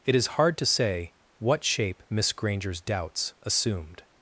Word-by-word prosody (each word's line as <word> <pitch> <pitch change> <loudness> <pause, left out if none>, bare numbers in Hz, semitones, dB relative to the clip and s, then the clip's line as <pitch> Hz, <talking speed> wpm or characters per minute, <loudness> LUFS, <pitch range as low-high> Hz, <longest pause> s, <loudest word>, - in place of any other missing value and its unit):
It 130 - +3
is 120 -6 +2
hard 160 +2 +4
to 140 - -2
say 95 -10 +2 0.2
what 145 +7 +1
shape 100 -5 0
Miss 110 -1 +2
Granger's 100 -5 -4
doubts 90 - -3
assumed. 90 -6 0
105 Hz, 155 wpm, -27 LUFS, 90-130 Hz, 0.2 s, hard